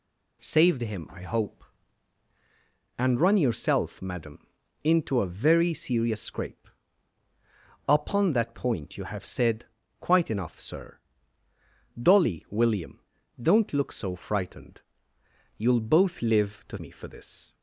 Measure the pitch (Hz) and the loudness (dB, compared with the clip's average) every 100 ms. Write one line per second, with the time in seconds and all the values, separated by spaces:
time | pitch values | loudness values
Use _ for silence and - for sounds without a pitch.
0 | _ _ _ _ - 156 180 135 110 101 | _ _ _ _ -2 4 4 2 -4 -6
1 | 80 90 90 113 107 _ - _ _ _ | -8 -10 -4 -2 -2 _ -20 _ _ _
2 | _ _ _ _ _ _ _ _ _ - | _ _ _ _ _ _ _ _ _ -2
3 | 127 120 175 208 135 110 - 135 85 - | 0 2 2 4 2 0 0 0 -2 -6
4 | 92 90 73 73 _ _ _ _ 156 165 | -8 -6 -10 -16 _ _ _ _ 0 0
5 | - 131 95 92 139 170 170 160 - 117 | 2 0 0 0 2 2 2 -2 -2 0
6 | 117 104 - - 80 - - _ _ _ | 0 -2 -4 -6 -6 -8 -20 _ _ _
7 | _ _ _ _ _ _ _ _ - 147 | _ _ _ _ _ _ _ _ 0 0
8 | - 202 202 123 113 - 127 98 73 - | 2 0 2 0 -2 -4 -4 -2 -6 -10
9 | 92 104 - - 120 113 - _ _ _ | -8 -6 -4 0 0 0 -8 _ _ _
10 | - 180 170 101 85 - - 71 62 - | 2 2 2 -4 -6 -6 -6 -6 -12 -18
11 | _ _ _ _ _ _ _ _ _ - | _ _ _ _ _ _ _ _ _ 0
12 | 120 202 139 82 _ 104 117 104 73 - | 4 6 4 -2 _ 0 2 2 -4 -14
13 | _ _ _ - 123 214 - 143 135 - | _ _ _ -4 2 2 2 -2 -2 -2
14 | 98 90 - 104 92 - - - _ _ | -4 -6 -2 -2 -2 -10 -16 -20 _ _
15 | _ _ _ _ _ _ 113 120 110 156 | _ _ _ _ _ _ 2 2 4 2
16 | 190 - 117 110 104 - - 85 78 - | 2 0 2 2 2 -6 -12 -10 -10 -12
17 | - 67 - - - _ | -14 -12 -12 -12 -12 _